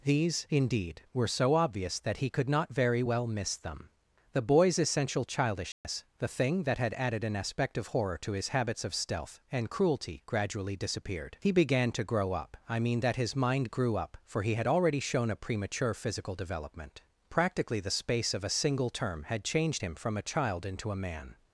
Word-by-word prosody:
These, 145 +3 +3
indeed, 120 - +1
were 125 -4 +2
so 125 +8 +4
obvious 105 - +2
that 105 - -3
he 135 -3 -1
could 140 -1 0
not 150 +3 +2
very 120 -3 +3
well 120 -1 +1
miss 105 -5 -2
them. - - -11 0.4
The 135 - +1
boy's 170 +8 +7
essential 140 -5 +2
childishness, 110 - -2
the - - -1
thing 165 +9 +1
that 130 -5 +1
had 120 -3 0
added 125 -4 -1
an 110 -2 -1
aspect 95 -2 -2
of - - -3
horror - - -1
to 110 - -4
his 95 0 -2
habits - - 0
of - - -5
stealth - - -3
and 120 -5 -2
cruelty, 135 - 0
gradually 100 -1 -2
disappeared. - - -5
He 200 - +3
began 135 -9 +5
to - - -1
grow 100 -5 0
up. 90 - -6
I 115 - -2
mean 120 +1 +1
that 125 -1 +2
his 125 +2 -1
mind 130 -1 +2
grew 120 -4 +1
up, 95 - -4
for - - -3
he 115 -1 +1
had 115 +1 0
already 165 -4 +4
shown 125 -4 +1
a 105 - -1
premature 105 -6 -2
physical - - -5
development. - - -9 0.3
Practically 165 - +1
the 100 +1 -6
space 115 +3 +1
of 105 - -4
a 100 - -2
single 135 - +2
term 95 - -4
had 110 +3 -4
changed 160 -6 +1
him 85 -4 -5
from 115 -3 -3
a 100 - -3
child 85 +1 -1
into 95 +2 -5
a 100 - -3
man. 80 -9 -8
120 Hz, 200 wpm, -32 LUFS, 100-140 Hz, 0.4 s, boy's